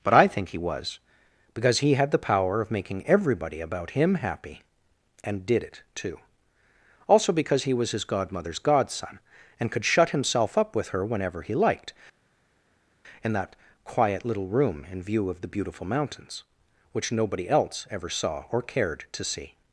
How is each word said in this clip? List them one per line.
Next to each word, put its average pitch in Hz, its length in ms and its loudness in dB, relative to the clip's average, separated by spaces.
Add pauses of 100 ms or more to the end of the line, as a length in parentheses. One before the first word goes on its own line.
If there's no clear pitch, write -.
But 104 100 4
I 160 140 10
think 98 220 -4
he - 80 -8
was, 82 420 -6 (540)
because 117 260 2
he 143 140 4
had 139 180 2
the 165 60 4
power 98 440 2
of 104 100 -4
making 95 340 -4
everybody 101 560 2
about 85 300 -6
him 170 240 2
happy, 82 480 -6 (600)
and 101 220 -6
did 104 180 2
it - 200 -18 (100)
too; 87 240 -8 (920)
also 202 240 6
because 156 340 2
he 135 80 2
was 120 180 0
his 107 120 -4
godmother's 90 540 -4
godson, - 600 0 (400)
and 117 120 -2
could 110 140 -4
shut 170 240 4
himself 123 480 0
up 214 180 0
with 104 120 0
her 95 180 -2
whenever 95 380 -4
he 104 100 -6
liked, 170 400 0 (1300)
in 110 120 -2
that 95 220 -4 (280)
quiet 101 400 0
little 101 240 -4
room 98 420 0
in 92 120 -8
view 104 260 -2
of 87 140 -6
the 92 60 -10
Beautiful 92 380 -6
Mountains, 123 580 -6 (500)
which - 180 -4
nobody 101 340 -2
else 123 440 0
ever 85 180 -8
saw 78 440 -4
or 120 100 0
cared 98 500 -4
to - 120 -10
see. - 320 -10 (160)